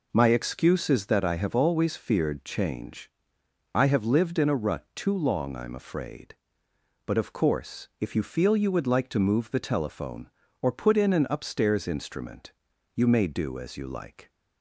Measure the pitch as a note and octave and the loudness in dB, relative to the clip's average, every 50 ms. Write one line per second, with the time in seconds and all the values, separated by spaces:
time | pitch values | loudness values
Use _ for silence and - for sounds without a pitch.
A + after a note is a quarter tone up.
0 | _ _ - A2 A#2+ A#2 A#2 A#2+ - - - - - E3+ F3+ F3 - - C#3+ A2 | _ _ 2 4 6 6 4 2 0 -4 -4 2 2 2 2 2 0 0 0 0
1 | G2 - A2+ G2+ F#2 F2 E2+ E2+ G2 F#2 - A#2+ C#3 E3+ F3 D#3+ E3 D#3+ - - | 2 0 0 2 2 0 0 0 -2 0 0 2 2 2 2 0 0 -2 -4 -8
2 | - - A#2 F#2 D#2+ D2+ D2 C#2+ _ - - - G2 D#2+ C2 A#1+ A#1+ - - - | -2 0 0 2 2 0 -2 -6 _ -8 -4 -2 -2 -2 -2 -6 -10 -12 -14 -16
3 | - _ _ _ _ _ _ _ _ _ _ _ _ _ - G#2+ C3+ C#3 C#3 B2+ | -20 _ _ _ _ _ _ _ _ _ _ _ _ _ 0 2 2 4 2 2
4 | G#2 A2+ B2+ D#3 F#3 E3 E3+ E3 D3 D3 D3 B2+ G#2 G#2 E2+ C#2 _ _ _ - | 2 2 2 2 2 2 0 0 2 2 2 0 0 0 -2 -2 _ _ _ -4
5 | - G3 G3+ F#3+ D#3 C3 G2 D#2+ C#2+ C#2 C2+ B1 B1 A#1+ B1 B1+ - - - D2 | -2 -2 -2 0 0 0 0 0 -2 -4 -6 -6 -8 -8 -10 -12 -12 -8 -8 -8
6 | B1+ A1+ A1+ A#1 - _ - _ _ _ _ _ _ _ _ _ _ _ _ _ | -8 -8 -12 -16 -18 _ -20 _ _ _ _ _ _ _ _ _ _ _ _ _
7 | _ - G2+ A2 G2+ - _ - E3 D3 G2 B1+ B1+ - - - - _ _ _ | _ 0 0 0 0 -2 _ 2 2 2 2 2 -2 -8 -16 -16 -18 _ _ _
8 | G#2+ - - A#2 G2 - - E3 F3 G3+ A3 G#3+ G#3 G3+ F#3 F3 C3+ B2 B2 C3 | -6 -2 0 -2 -2 0 0 2 2 4 4 2 2 0 0 0 0 2 0 0
9 | B2+ _ - A2 G2 G2 G#2 A#2 A2+ - - B2+ - - A#2+ F2+ D#2 D2 - - | 0 _ 0 2 2 4 2 2 0 -2 -4 -4 -2 -2 -2 -2 -2 -4 -6 -8
10 | D2 C2 A#1+ A1+ B1 - _ _ _ _ _ _ - B2+ - - - G#3+ G#3+ G#3+ | -10 -8 -8 -12 -14 -16 _ _ _ _ _ _ -4 -4 -4 2 2 4 4 4
11 | G#3 G3 F#3+ E3 C#3 - C#3+ D3 - - - - A2+ G#2 G#2+ G2 - F2 D#2+ C#2+ | 2 2 2 2 2 0 -2 -6 -6 -8 -2 0 2 2 2 0 0 -4 -6 -6
12 | - - - C2+ B1+ A1+ G#1+ - - - _ _ _ _ _ _ _ _ _ - | -6 -8 -10 -10 -10 -10 -14 -16 -20 -20 _ _ _ _ _ _ _ _ _ 0
13 | A#2+ A#2+ A#2+ A#2 G2+ E2 C#2 F2+ D#2+ C#2 B1+ B1+ B1+ B1 - - C2+ C2+ C2 A1 | 4 4 4 4 2 0 0 -2 -4 -4 -4 -8 -10 -10 -10 -10 -8 -8 -8 -10
14 | G#1 G#1 _ - - _ _ _ _ _ _ _ | -10 -14 _ -20 -20 _ _ _ _ _ _ _